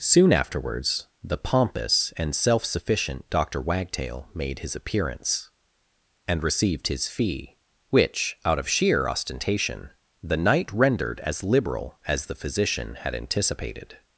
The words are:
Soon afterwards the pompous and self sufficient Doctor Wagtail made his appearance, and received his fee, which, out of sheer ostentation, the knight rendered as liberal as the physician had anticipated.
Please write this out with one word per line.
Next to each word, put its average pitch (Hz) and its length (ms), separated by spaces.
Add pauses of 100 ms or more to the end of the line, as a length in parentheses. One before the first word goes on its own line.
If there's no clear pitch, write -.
Soon 180 300
afterwards 65 720 (180)
the 87 140
pompous - 800
and 76 180
self 117 300
sufficient - 640
Doctor 76 320
Wagtail 67 720
made 69 260
his - 160
appearance, - 760 (760)
and 85 140
received 80 460
his 71 200
fee, 85 500 (340)
which, - 520
out 80 140
of 71 100
sheer 120 400
ostentation, 65 840 (340)
the 80 140
knight 113 340
rendered 104 540
as 76 180
liberal 92 640
as 73 200
the - 100
physician 69 640
had 65 120
anticipated. - 840 (200)